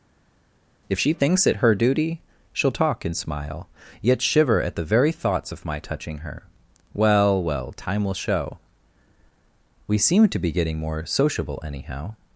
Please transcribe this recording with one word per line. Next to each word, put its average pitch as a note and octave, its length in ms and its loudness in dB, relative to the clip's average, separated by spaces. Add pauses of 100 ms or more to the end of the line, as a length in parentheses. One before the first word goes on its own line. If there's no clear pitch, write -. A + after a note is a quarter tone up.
(880)
If F#2+ 120 -2
she D3+ 140 2
thinks E3+ 320 2
it G#2 120 2
her A2+ 160 4
duty, C#3 460 0 (320)
she'll C3+ 200 0
talk D3+ 320 -2
and E2+ 120 -2
smile, D2+ 520 -6 (340)
yet A#2+ 200 2
shiver C3 400 2
at E2 140 -2
the E2+ 80 -2
very A#2+ 280 2
thoughts - 400 -2
of - 160 -10
my D2+ 140 -4
touching D#2 400 -8
her. D#2 240 -10 (500)
Well, G2+ 480 4
well, C#2+ 300 -2
time G2+ 320 -4
will G2 100 -2
show. F#2 440 -4 (1300)
We G#2+ 100 2
seem G3 300 4
to G2 120 0
be E2 120 0
getting D#2+ 260 0
more D#2 280 -4
sociable, D#2 580 -2
anyhow." C#2+ 520 -8 (200)